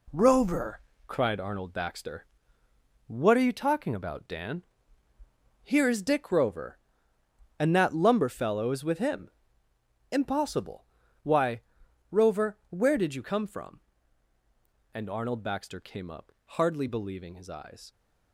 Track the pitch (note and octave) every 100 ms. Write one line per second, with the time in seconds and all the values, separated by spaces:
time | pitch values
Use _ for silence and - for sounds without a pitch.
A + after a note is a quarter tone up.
0 | - D3 A#3+ C4 G#3 E3+ A2+ - _ _
1 | - - A#2 G#2+ F#2+ G2 F#2 F2+ F2 -
2 | - D#2 _ _ _ _ _ _ _ _
3 | - A2+ E3+ A#3+ B3+ - C4+ D4 - G#2
4 | F2 C#2+ - D#2+ F#2 E3+ _ _ _ _
5 | _ _ - _ _ _ - D4 B3+ A3+
6 | F#3 C#4+ - E3+ A#2 E2+ B1+ - _ _
7 | _ _ _ _ - _ D3+ F3+ F#3 D#3+
8 | E3+ - B2+ - A2+ G#2 A#2 C3+ D3 E3
9 | C4 - - _ _ _ _ _ _ _
10 | _ C4 C4+ C#4 C#4+ C#3 F#2 G1+ _ _
11 | _ _ D3 D3+ B2+ A2+ _ _ - _
12 | _ F#3+ A3 G3+ G#3+ - _ F3 B3+ D4
13 | E3+ C3+ - G3+ G#3 - G#1 - _ _
14 | _ _ _ _ _ _ _ _ _ A2
15 | G2+ G#2+ A#2 A#2+ G#2 G2+ - F#2 - G2+
16 | F2+ D#2 _ _ _ - E3 D3+ C3 A#2
17 | G2 F#2+ F2 F2+ F2+ D#2 - - - _
18 | _ _ _